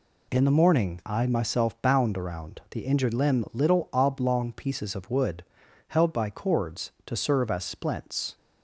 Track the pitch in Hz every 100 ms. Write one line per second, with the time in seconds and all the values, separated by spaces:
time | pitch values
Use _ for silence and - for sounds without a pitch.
0 | _ _ _ 127 139 147 175 147 95 85
1 | - 107 123 117 120 123 117 - 127 135
2 | 117 92 90 82 80 85 - 117 - 139
3 | 127 117 143 131 - 117 156 180 - 127
4 | 139 135 127 123 120 - 139 131 104 101
5 | 92 131 117 85 - _ - - _ 160
6 | 165 123 107 - 196 147 82 82 - _
7 | - 113 - 139 120 - - - 160 101
8 | - - - - _ _